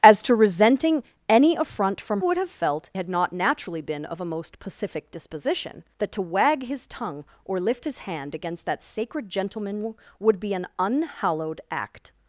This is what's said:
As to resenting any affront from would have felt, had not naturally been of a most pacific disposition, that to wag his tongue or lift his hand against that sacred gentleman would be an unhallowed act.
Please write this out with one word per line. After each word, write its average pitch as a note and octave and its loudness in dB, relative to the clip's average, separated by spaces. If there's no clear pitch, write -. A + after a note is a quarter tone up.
As G#3+ 10
to B3 4
resenting A3+ 4
any C#4 6
affront G3+ -2
from G3+ -2
would F4 0
have F4+ -4
felt, D#3 -4
had F#3 -6
not F3+ 0
naturally F3+ -2
been D3 -6
of E3 -10
a F3+ -6
most E3 -8
pacific - -8
disposition, - -6
that G#3+ -2
to G#3 -6
wag A3+ 0
his B3+ -8
tongue D3+ -8
or F#3+ -2
lift A#3 -2
his C#4 -6
hand D3 -8
against E3+ -8
that D3+ -4
sacred A#3 -8
gentleman G#3 -6
would G3+ 2
be G3 -4
an F3+ -6
unhallowed F#3 -2
act. - -10